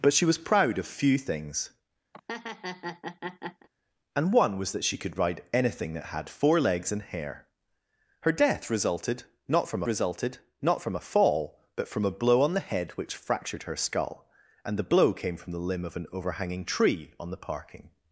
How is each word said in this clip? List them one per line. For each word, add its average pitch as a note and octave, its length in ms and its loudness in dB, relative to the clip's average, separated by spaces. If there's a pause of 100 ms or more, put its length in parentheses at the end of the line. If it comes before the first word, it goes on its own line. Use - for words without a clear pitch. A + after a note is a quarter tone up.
But C#3+ 120 6
she - 120 4
was D#3+ 120 4
proud C#3+ 420 4
of F2+ 80 -6
few C3+ 300 4
things, D#2 540 -4 (2500)
and E3+ 180 2
one B2 240 4
was F#2+ 160 -4
that F#2 120 -4
she - 140 -2
could F2 200 -6
ride F2+ 360 0
anything A2+ 400 0
that D#2+ 140 -8
had D#2 220 -6
four D#3+ 300 4
legs F#2 320 2
and G#2 100 -2
hair. D2+ 460 -8 (760)
Her E3 120 2
death C4+ 360 2
resulted A2 540 -2 (240)
not D3+ 220 2
from G2 160 -2
resulted A2 520 -2 (240)
not D#3+ 220 0
from F#2+ 140 -4
a F#2 60 -4
fall, E2+ 600 0 (140)
but - 140 -4
from G#2 160 -2
a G2 60 2
blow A#2+ 300 4
on D#3+ 140 2
the F#3+ 60 0
head F2+ 300 -4
which - 260 -8
fractured - 460 -4
her D#2+ 140 -6
skull, - 520 -4 (360)
and G#2 120 -2
the G2 60 -2
blow D3+ 300 4
came F2 240 -4
from F2 160 -10
the F2 60 -4
limb F2+ 260 -2
of E2+ 120 -6
an E2+ 140 -6
overhanging F2+ 540 -4
tree G2+ 540 0
on F2 120 -8
the F2+ 60 -6
parking. - 560 -10 (200)